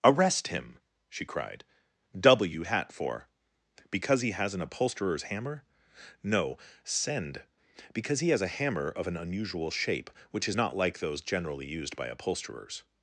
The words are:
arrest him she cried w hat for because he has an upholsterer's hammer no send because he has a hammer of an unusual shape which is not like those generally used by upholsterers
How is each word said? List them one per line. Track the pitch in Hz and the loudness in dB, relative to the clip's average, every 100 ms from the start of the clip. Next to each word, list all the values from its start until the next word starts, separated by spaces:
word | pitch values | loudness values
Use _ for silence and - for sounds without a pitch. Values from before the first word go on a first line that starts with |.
arrest | 123 139 185 - - | 8 8 4 4 -2
him | 71 60 62 _ _ _ | -6 -8 -20 _ _ _
she | - | -10
cried | - 71 52 50 - _ _ _ _ 98 | -6 -6 -6 -10 -18 _ _ _ _ 8
w | 131 123 92 80 | 8 10 6 -2
hat | 87 110 - | -2 -2 -2
for | - 67 58 - _ _ _ _ - - | -6 -4 -4 -10 _ _ _ _ -20 -6
because | 95 - 135 | -4 2 2
he | 120 | 2
has | 92 101 | -2 -2
an | 95 | -2
upholsterer's | 80 - 127 - 95 82 | -6 -2 -2 0 -2 -2
hammer | - 101 131 147 _ _ _ - - - | -4 -6 -6 -10 _ _ _ -20 -20 -8
no | 98 104 69 - - - | 0 2 2 -4 -14 -18
send | - - - 143 76 - - _ _ - - | -6 -4 -2 -2 -4 -10 -16 _ _ -20 -8
because | - - 143 | -8 -2 0
he | 165 | 4
has | 123 | 2
a | 92 | 2
hammer | - 143 90 73 | 0 -2 0 -2
of | - 90 | -2 -4
an | 85 | -4
unusual | 85 95 104 85 80 | -4 -4 -2 -2 -2
shape | - - 73 - - - | -2 -2 -2 -6 -20 -8
which | 107 110 | -4 -2
is | |
not | 101 104 92 | 0 0 2
like | 92 - | 0 0
those | 82 73 | -4 -4
generally | - 92 82 71 69 | -2 -2 -2 -6 -6
used | 80 71 - | -6 -6 -6
by | 62 | -8
upholsterers | 64 95 90 - 55 50 - - _ | -6 -4 -4 -6 -12 -12 -14 -16 _